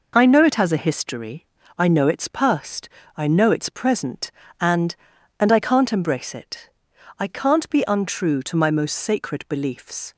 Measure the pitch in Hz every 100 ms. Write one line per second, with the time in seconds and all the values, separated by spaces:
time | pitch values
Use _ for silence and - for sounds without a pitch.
0 | _ 233 254 285 320 226 185 160 165 -
1 | - 120 110 143 _ _ _ - 175 160
2 | 139 170 - - 269 165 - - - -
3 | - - 151 165 220 175 - - 254 254
4 | 131 - - _ - _ 175 175 170 -
5 | _ _ _ _ 208 226 - 254 262 208
6 | 165 127 - 123 - - - _ _ _
7 | - - 190 - 269 320 - 285 233 202
8 | 190 - 175 139 - 170 156 151 151 -
9 | - 214 - 143 - 143 139 127 - -
10 | -